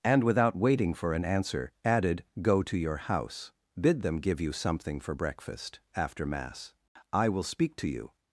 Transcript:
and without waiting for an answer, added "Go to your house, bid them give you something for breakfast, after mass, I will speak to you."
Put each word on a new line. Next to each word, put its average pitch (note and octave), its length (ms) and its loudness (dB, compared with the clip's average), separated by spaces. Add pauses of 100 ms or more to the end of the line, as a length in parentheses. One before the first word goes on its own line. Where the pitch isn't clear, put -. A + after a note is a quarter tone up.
and B2+ 200 6
without A#2 320 4
waiting A2 380 2
for E2 200 -2
an E2+ 120 0
answer, E2+ 460 0 (140)
added F#2+ 380 2 (180)
"Go G2 220 4
to - 140 -4
your D#2+ 200 -2
house, - 540 -6 (280)
bid D3 220 4
them E2 160 0
give E2+ 240 0
you D2+ 100 0
something D#2+ 480 -2
for D2+ 160 -6
breakfast, - 680 -8 (160)
after E2 280 -4
mass, C#2 500 -8 (380)
I A2 160 2
will F#2+ 140 0
speak - 340 -2
to - 120 -4
you." A#1 240 -8 (200)